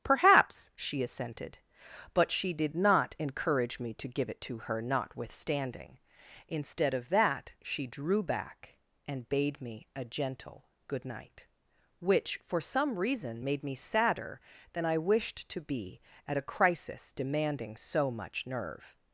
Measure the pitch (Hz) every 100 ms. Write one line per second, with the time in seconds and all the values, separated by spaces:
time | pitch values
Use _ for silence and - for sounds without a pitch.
0 | - 269 381 370 - - - - - 143
1 | 123 - 120 113 - - _ _ - -
2 | - - 165 - 185 156 151 156 208 175
3 | 127 - 151 - - 139 120 - 120 110
4 | 131 127 113 - - 117 - 113 120 135
5 | - 127 117 - - 143 131 - - 131
6 | _ - - - - 156 143 - 147 131
7 | 120 190 196 139 - - - - 127 -
8 | 147 208 160 117 65 - - _ _ _
9 | - 135 117 139 143 143 123 110 - 135
10 | 120 - 135 131 135 - _ _ - 131
11 | 127 110 - - - _ _ _ _ _
12 | 175 190 - - - 175 - 269 294 196
13 | 208 262 135 113 135 143 139 135 - 220
14 | 226 170 - - - - - 175 165 160
15 | 170 220 - - - 180 147 131 92 120
16 | - - - 143 - - 185 170 - -
17 | - - 135 151 151 147 110 107 - 160
18 | 139 113 95 - 127 127 87 58 - _
19 | _